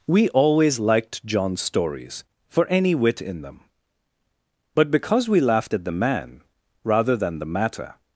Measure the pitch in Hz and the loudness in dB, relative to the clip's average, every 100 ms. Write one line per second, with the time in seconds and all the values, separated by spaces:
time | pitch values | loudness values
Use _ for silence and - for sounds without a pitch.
0 | - 190 226 131 151 151 156 123 107 110 | 2 2 4 4 4 4 2 2 2 2
1 | - - 110 104 95 92 - - 85 69 | 0 -14 -4 -2 0 -4 -2 -2 -2 -6
2 | 64 - - _ _ - 165 185 185 156 | -12 -16 -18 _ _ -2 0 0 2 2
3 | 117 117 - 87 69 76 _ _ _ _ | 0 0 -8 -10 -12 -18 _ _ _ _
4 | _ _ _ _ _ _ _ - 151 147 | _ _ _ _ _ _ _ 0 2 0
5 | - 233 233 196 127 113 - 104 87 85 | 0 0 2 2 2 0 0 -6 -4 -2
6 | 123 113 64 64 _ _ _ _ 110 107 | -2 -4 -8 -18 _ _ _ _ -2 0
7 | 113 117 92 80 78 90 113 - - - | 0 0 -2 -4 -6 -4 -4 -6 -14 -16
8 | _ | _